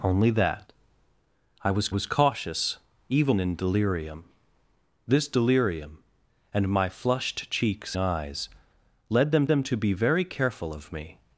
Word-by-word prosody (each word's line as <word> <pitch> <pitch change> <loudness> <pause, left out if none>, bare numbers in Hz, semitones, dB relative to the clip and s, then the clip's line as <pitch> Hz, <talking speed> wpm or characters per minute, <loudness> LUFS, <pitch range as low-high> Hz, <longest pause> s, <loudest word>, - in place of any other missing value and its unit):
only 95 +5 +4
that. 110 -4 0 0.9
"I 100 - +2
was 105 +1 0
was 100 0 -2
cautious 120 - +1 0.3
even 135 -5 +3
in 90 -1 -1
delirium. 90 -4 -1 0.8
This 145 +4 +3
delirium 110 - +1 0.5
and 100 -1 +1
my 95 -1 +2
flushed 125 +7 -2
cheeks 105 -5 -2
eyes 80 -6 -3 0.6
led 130 +7 +3
them 150 -3 +4
them 150 -3 +3
to 130 -2 -2
be 105 -2 +1
very 125 - +2
careful 125 - -3
of 75 0 -14
me. 80 -1 -11
100 Hz, 130 wpm, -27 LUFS, 90-130 Hz, 0.9 s, only